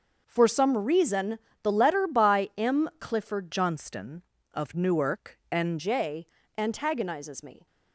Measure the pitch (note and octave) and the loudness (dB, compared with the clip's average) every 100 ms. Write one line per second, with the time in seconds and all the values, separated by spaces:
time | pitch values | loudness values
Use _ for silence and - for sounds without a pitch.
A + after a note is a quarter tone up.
0 | _ _ _ - A#3 - C4+ A#3+ G#3 F4+ | _ _ _ 4 4 6 2 2 2 2
1 | D4 G3 G3 A3+ _ _ G#3+ G#3 C4 F#4+ | 2 0 -2 -6 _ _ 0 4 4 4
2 | F#4+ A#3+ G#3 G3+ G3 - A#3 C#4 D#4 _ | 0 4 4 4 0 -4 -2 0 -2 _
3 | - A3+ - G3+ F3 - F3+ D#3 - G#2+ | -4 -4 -4 -8 -6 -2 -2 -2 -8 -12
4 | G#2 E3 _ _ _ - D3 E3 F#3 E3 | -10 -14 _ _ _ -8 -6 -2 0 2
5 | C#3 E3+ - - _ E3+ E3+ E3 E3+ B3+ | 0 -2 -10 -20 _ -2 -2 -2 -2 -2
6 | E3 D#3 E3+ _ _ - G#3+ G#3+ D4+ C#4 | -2 -6 -14 _ _ -6 -4 -2 -4 -2
7 | F#3 D#3 D3 C3+ C#3 D3 _ _ _ | -4 -6 -10 -14 -16 -20 _ _ _